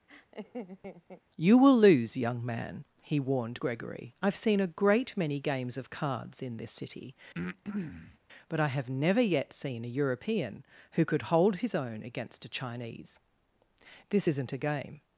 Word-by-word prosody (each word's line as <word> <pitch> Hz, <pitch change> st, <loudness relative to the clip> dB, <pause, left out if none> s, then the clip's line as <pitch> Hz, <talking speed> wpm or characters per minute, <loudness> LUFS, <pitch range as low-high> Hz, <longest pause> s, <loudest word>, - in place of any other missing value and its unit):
"You 200 Hz, +10 st, +8 dB
will 270 Hz, 0 st, +9 dB
lose, 180 Hz, -, +7 dB
young 120 Hz, -1 st, -3 dB
man," 125 Hz, +7 st, -7 dB, 0.2 s
he 150 Hz, -, -2 dB
warned 125 Hz, -3 st, -3 dB
Gregory. 120 Hz, 0 st, -7 dB
"I've 200 Hz, +1 st, +1 dB
seen 210 Hz, -3 st, +2 dB
a 195 Hz, -, +2 dB
great 205 Hz, +7 st, +2 dB
many 150 Hz, -6 st, -2 dB
games 130 Hz, -3 st, -3 dB
of 130 Hz, -, -9 dB
cards -, -, -6 dB
in 120 Hz, -3 st, -8 dB
this 115 Hz, -1 st, -8 dB
city, -, -, -8 dB, 1.3 s
but 160 Hz, -, -3 dB
I 150 Hz, -, +4 dB
have 135 Hz, -2 st, -4 dB
never 160 Hz, -, +3 dB
yet 165 Hz, -, 0 dB
seen 120 Hz, -5 st, -7 dB
a 120 Hz, 0 st, -9 dB
European 145 Hz, -, -3 dB, 0.3 s
who 165 Hz, -, +3 dB
could 155 Hz, -, -2 dB
hold 180 Hz, +4 st, +4 dB
his 220 Hz, -4 st, -3 dB
own 120 Hz, -9 st, -5 dB
against -, -, -9 dB
a -, -, -14 dB
Chinese." 120 Hz, -2 st, -8 dB, 0.9 s
"This 200 Hz, -3 st, +2 dB
isn't 140 Hz, -6 st, -1 dB
a -, -, -4 dB
game 150 Hz, +1 st, -5 dB
145 Hz, 155 wpm, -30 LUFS, 125-185 Hz, 1.3 s, will